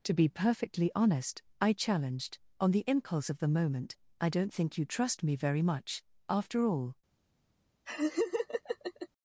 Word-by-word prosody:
"To - - +1
be 165 -1 +6
perfectly 185 0 +1
honest," 195 - +2 0.2
I 205 +2 +6
challenged, 140 - -1 0.2
on 190 -1 +5
the 205 +2 +3
impulse 185 - 0
of 150 - -4
the 155 - 0
moment, 150 -5 0 0.2
"I 170 0 +2
don't 180 +5 0
think 165 -4 -2
you 155 - +2
trust 245 - 0
me 150 -3 +1
very 145 +3 +1
much, 170 -5 -1 0.3
after 235 +4 +1
all." 135 - 0
170 Hz, 145 wpm, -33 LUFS, 145-205 Hz, 0.3 s, be